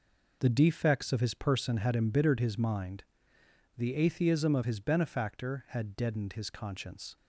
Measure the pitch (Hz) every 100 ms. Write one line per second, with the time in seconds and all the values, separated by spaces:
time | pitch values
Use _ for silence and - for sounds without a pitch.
0 | _ _ _ _ 131 117 165 - 160 139
1 | - 123 120 - - 131 - 117 117 117
2 | 110 135 156 123 120 104 113 104 92 98
3 | - _ _ _ _ _ _ - 120 139
4 | 165 - 170 160 156 139 120 107 120 165
5 | 160 131 107 - 127 135 - 120 107 98
6 | 120 110 101 113 104 - 104 95 90 73
7 | - -